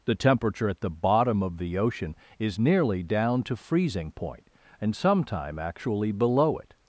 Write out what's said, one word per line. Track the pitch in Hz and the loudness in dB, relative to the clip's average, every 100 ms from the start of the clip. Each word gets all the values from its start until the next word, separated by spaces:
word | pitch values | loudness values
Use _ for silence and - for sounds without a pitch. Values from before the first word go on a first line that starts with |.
The | - | 0
temperature | 110 131 131 110 - 107 | 2 4 4 0 0 -2
at | 92 | -2
the | 92 | -4
bottom | 80 95 107 123 104 | 0 4 4 4 2
of | 95 85 | -2 -4
the | 87 92 | -4 0
ocean | 113 - 80 80 - - | 0 0 -8 -8 -18 -6
is | 110 92 | -4 2
nearly | 123 190 135 92 | 2 4 2 -2
down | 85 107 113 127 | 0 0 2 0
to | - 123 | -2 -8
freezing | - 165 175 98 80 | -2 0 0 -4 -8
point, | - 82 60 _ _ - - | -8 -10 -10 _ _ -20 -6
and | 107 107 | -4 0
sometime | 185 196 143 90 71 78 | 2 2 0 -6 -6 -6
actually | 82 - 127 104 107 | -8 -6 -4 -2 -2
below | 101 120 123 156 95 | 0 2 4 2 0
it. | - - | -10 -20